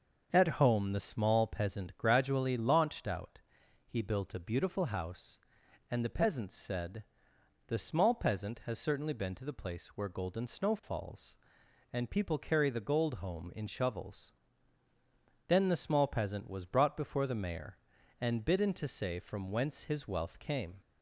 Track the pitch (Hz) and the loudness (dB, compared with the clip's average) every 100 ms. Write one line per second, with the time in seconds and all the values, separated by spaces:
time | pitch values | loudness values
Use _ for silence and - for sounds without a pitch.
0 | _ _ _ 175 180 - 139 107 98 98 | _ _ _ 4 4 6 6 6 2 -2
1 | - - 110 113 113 - 104 101 90 - | -2 0 4 4 2 0 -2 -2 -10 -2
2 | 113 123 131 135 131 123 113 160 151 - | 4 4 4 0 0 0 4 4 2 -2
3 | - 87 87 - _ _ _ _ _ 117 | -4 -6 -6 -20 _ _ _ _ _ -4
4 | 101 104 95 95 85 120 180 - 156 101 | 0 -2 -2 -8 -2 0 0 -2 -2 -2
5 | 82 87 - - _ _ _ - _ 120 | -4 -8 -14 -18 _ _ _ -20 _ -2
6 | 117 - 175 143 98 - - 92 85 104 | 0 2 2 2 -6 -8 -4 -2 -2 -8
7 | - _ _ _ _ _ _ 120 - 156 | -14 _ _ _ _ _ _ -4 0 4
8 | 214 240 156 98 101 120 - 113 - 139 | 4 4 0 0 -2 -6 -6 -2 0 0
9 | 151 123 95 92 135 139 95 87 - - | -2 -2 -2 -4 -8 -6 -6 -6 -8 -6
10 | 101 95 92 110 120 - 202 220 - 82 | -4 -2 -4 -2 -6 -2 0 -2 -2 -6
11 | 90 110 - - _ _ _ _ _ 123 | -6 -10 -12 -14 _ _ _ _ _ -6
12 | 120 196 202 151 - 156 143 117 101 151 | -2 -2 0 -4 2 4 4 2 0 2
13 | 160 120 95 82 87 90 107 - 127 101 | 2 -2 -6 -6 -8 -8 -8 0 -2 -2
14 | 87 - - _ _ _ _ _ _ _ | -8 -10 -12 _ _ _ _ _ _ _
15 | _ _ _ _ - 180 190 170 - 147 | _ _ _ _ 2 4 4 0 2 2
16 | 143 123 101 101 80 95 90 127 143 - | 4 2 0 -2 -6 -8 0 4 4 2
17 | 143 139 135 117 90 82 69 - _ _ | -4 -2 0 -2 -2 -4 -8 -16 _ _
18 | _ _ 120 117 110 185 208 185 143 - | _ _ 0 0 0 2 2 0 -4 -2
19 | 95 87 - 104 95 107 143 - - 147 | -2 -2 -4 -6 -2 0 -2 -4 -4 -4
20 | 123 90 82 - - 143 87 95 _ _ | -2 -2 -2 -6 -4 -4 -4 -10 _ _